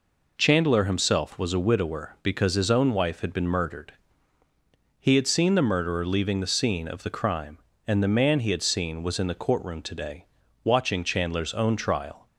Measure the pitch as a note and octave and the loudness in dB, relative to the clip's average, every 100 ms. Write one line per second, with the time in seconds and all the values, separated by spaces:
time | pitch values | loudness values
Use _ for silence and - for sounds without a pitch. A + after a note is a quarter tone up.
0 | _ _ _ - - D3+ D#3+ A2+ F#2+ F#2+ | _ _ _ -2 4 4 4 4 2 0
1 | - F2+ D2 - F2+ F2+ F#2+ A2+ E2 D#2 | 2 0 -2 -6 -2 0 2 2 0 -6
2 | D2+ - G2+ - G2 F#2+ F#2 A#2 C3+ G2+ | -10 -6 -6 0 0 2 2 2 2 2
3 | F2 E2 F2+ F2+ F2 F2+ E2+ D2 D2+ _ | -2 -2 -6 -2 0 0 -2 -6 -16 _
4 | _ _ _ _ _ _ _ _ _ _ | _ _ _ _ _ _ _ _ _ _
5 | - C3+ C3+ - F3 G3 B2+ F#2 E2+ E2+ | 2 2 2 2 2 4 2 2 0 -2
6 | F2 G2 G2 G2 F#2 - B2 F2 E2 - | 0 0 0 -2 -2 -2 0 -2 -6 -8
7 | - - G#2+ E2 D2+ D2+ _ _ - G2+ | -8 -4 -2 -2 -8 -16 _ _ 0 2
8 | G2+ A2 C#3 D3+ A2 F2 - - E2 D#2+ | 4 4 4 2 0 -2 -2 -2 -4 -4
9 | E2+ F2+ F#2 E2+ - B2 F2+ E2 - D2+ | -4 -2 -4 -2 -2 -2 -2 -10 -10 -8
10 | D2 D2+ _ _ _ _ A2+ B2+ - F#2 | -8 -10 _ _ _ _ 2 2 2 -4
11 | F2 F#2+ E2+ E2+ E2 - A2+ G#2+ - D#2 | -2 -2 -2 -2 -4 -2 0 0 -2 -2
12 | D2 - _ | -4 -16 _